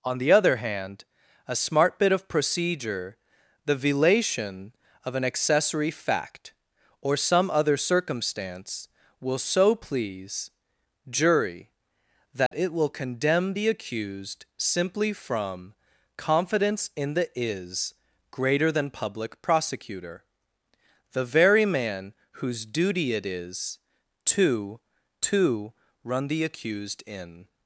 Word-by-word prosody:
On 125 0 -3
the 125 +3 +1
other 185 -11 +7
hand 100 -4 -7 0.4
a - - -4
smart 160 +3 +4
bit 195 -1 +5
of 190 0 0
procedure, 135 - -1 0.5
the 145 - +2
velation 140 - +1 0.3
of 130 0 -7
an 130 -1 -1
accessory 150 +4 +2
fact, - - -5 0.5
or 140 +1 0
some 175 +6 +4
other 150 -1 +3
circumstance, 120 - -1 0.3
will 130 0 -3
so 190 - +6
please 100 - -6 0.6
"jury 130 - +1 0.6
that 130 -1 -1
it 180 0 -1
will 155 -3 +1
condemn 155 +8 -1
the 205 +3 -2
accused 105 - -5
simply 200 +4 +1
from 100 - -6 0.4
confidence 200 +6 +1
in 145 0 -4
the 175 -1 0
is 95 -7 -4 0.3
greater 140 +5 +1
than 145 -3 -2
Public 110 0 -8
Prosecutor, 110 - -2 0.9
the 130 0 -2
very 185 - +6
man 110 - -2 0.3
whose 120 -4 -3
duty 165 - 0
it 105 - -3
is 90 -1 -6 0.5
''to 115 - +3 0.4
to 120 - +2 0.3
run 130 +3 -3
the 160 +2 -1
accused 105 -10 -7
in." 90 -4 -14
130 Hz, 115 wpm, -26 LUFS, 105-170 Hz, 0.9 s, other